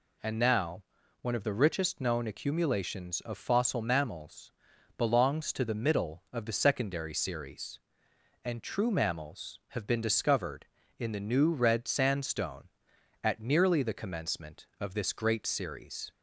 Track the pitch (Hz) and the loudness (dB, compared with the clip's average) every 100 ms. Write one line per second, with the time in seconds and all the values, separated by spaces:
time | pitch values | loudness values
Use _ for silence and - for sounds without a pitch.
0 | _ _ 110 110 120 113 85 90 _ _ | _ _ -4 2 2 2 0 -8 _ _
1 | _ _ 123 120 107 101 151 - 185 - | _ _ -2 0 0 4 4 4 -2 -2
2 | 127 120 117 - 139 160 165 104 92 95 | 0 0 -2 -2 -2 0 0 0 -2 -6
3 | 90 95 - 107 - 123 127 120 113 131 | -6 -6 -6 -8 2 2 2 -2 0 0
4 | 135 82 76 - - _ _ _ _ - | 0 -4 -10 -16 -20 _ _ _ _ -2
5 | 117 117 131 156 - - 113 107 127 147 | 4 6 6 2 -4 -2 -2 0 2 2
6 | 82 80 _ 120 107 - 143 139 107 85 | 0 -6 _ -6 -4 2 2 2 -4 -4
7 | 80 78 - 82 69 - - - _ _ | -4 -4 -4 -4 -8 -12 -14 -16 _ _
8 | _ _ _ _ 120 120 - - 233 185 | _ _ _ _ -8 -6 -4 0 2 4
9 | 101 82 76 82 - - _ 120 104 117 | 2 0 -8 -12 -14 -16 _ -8 0 0
10 | 110 - - 139 85 71 - _ _ _ | 2 2 2 2 0 -8 -14 _ _ _
11 | 117 104 101 127 160 151 117 113 - - | -4 -2 0 4 4 4 4 4 0 0
12 | 135 139 - - 85 67 - _ _ _ | 2 0 -2 -2 -4 -6 -16 _ _ _
13 | _ _ 110 101 113 156 185 165 113 - | _ _ -2 -2 0 4 4 4 2 -2
14 | 101 85 82 - 76 78 - _ 101 101 | -4 -4 -4 -8 -10 -14 -20 _ -4 -2
15 | 95 - 110 113 - - 87 67 69 - | -4 0 0 0 -2 -4 -6 -6 -10 -12
16 | - _ | -12 _